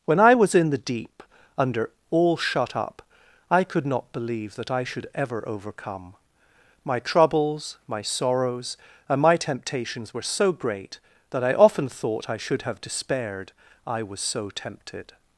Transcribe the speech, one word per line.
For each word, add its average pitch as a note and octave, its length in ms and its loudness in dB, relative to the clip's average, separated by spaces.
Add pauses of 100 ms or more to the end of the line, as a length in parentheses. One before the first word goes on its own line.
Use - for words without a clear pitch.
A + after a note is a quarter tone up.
When D#3 140 4
I A#3 140 10
was A3 220 4
in E3 160 6
the C3+ 80 -2
deep, - 420 -8 (380)
under A#2 320 0 (180)
all E3+ 260 4
shut - 400 -2
up, - 280 -6 (480)
I F3+ 120 6
could F3 220 -2
not C3 260 -4
believe A#2 440 -6
that A#2+ 160 -8
I B2+ 120 -2
should - 300 -8
ever B2 340 -4
overcome; G2 680 -10 (680)
my B2+ 160 -2
troubles, D3+ 760 2 (100)
my A2 140 -6
sorrows, B2+ 760 -2 (300)
and C#3 140 2
my E3 160 6
temptations B2 760 -6
were A2+ 140 -10
so G3 280 2
great G2+ 460 -6 (320)
that B2 120 -2
I B2+ 100 2
often F#3+ 360 6
thought - 420 -4
I A2+ 60 -2
should - 260 -4
have A#2 180 -6
despaired, G#2+ 680 -6 (380)
I A2+ 160 -4
was G2 160 -10
so G#2 300 -4
tempted. - 640 -12 (220)